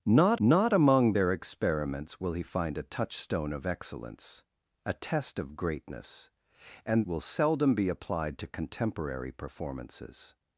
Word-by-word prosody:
Not 180 Hz, -, +6 dB
not 205 Hz, +8 st, +6 dB
among 135 Hz, -, +7 dB
their 95 Hz, -3 st, +3 dB
experiments 75 Hz, -4 st, -3 dB
will 90 Hz, -2 st, -3 dB
he 85 Hz, +1 st, -4 dB
find 85 Hz, -5 st, -3 dB
a -, -, -4 dB
touchstone 75 Hz, 0 st, -4 dB
of 75 Hz, -2 st, -7 dB
excellence, -, -, -8 dB, 0.4 s
a -, -, -1 dB
test -, -, -4 dB
of 75 Hz, +2 st, -8 dB
greatness, 80 Hz, -5 st, -7 dB, 0.6 s
and 110 Hz, 0 st, +2 dB
will 85 Hz, -4 st, -4 dB
seldom 150 Hz, -, +2 dB
be 100 Hz, -3 st, +1 dB
applied 80 Hz, -4 st, -4 dB
to -, -, -8 dB
contemporary 65 Hz, -5 st, -5 dB
performances. 65 Hz, -3 st, -10 dB
85 Hz, 135 wpm, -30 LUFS, 75-125 Hz, 0.6 s, among